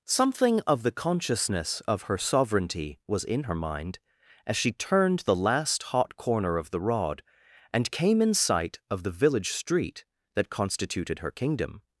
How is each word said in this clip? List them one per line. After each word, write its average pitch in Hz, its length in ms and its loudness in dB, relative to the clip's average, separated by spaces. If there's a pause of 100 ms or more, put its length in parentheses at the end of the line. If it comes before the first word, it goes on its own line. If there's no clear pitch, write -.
Something 254 560 2
of 131 220 2
the 117 80 2
consciousness 117 880 -2
of 104 220 -2
her 98 140 -2
sovereignty 95 880 0
was 101 160 -2
in 131 200 -2
her 110 120 -2
mind, 80 440 -4 (460)
as - 120 -2
she 123 140 2
turned 185 480 2
the - 160 2
last 117 480 0
hot - 340 0
corner 98 400 0
of 78 140 -4
the 87 100 -2
rod 98 400 -2 (520)
and 120 180 0
came 214 300 4
in 220 120 4
sight 87 460 0 (100)
of 92 140 -6
the 95 80 -2
village 110 400 2
street - 520 -4 (320)
that 101 140 0
constituted 98 680 -4
her 76 120 -6
kingdom. 120 500 -4 (180)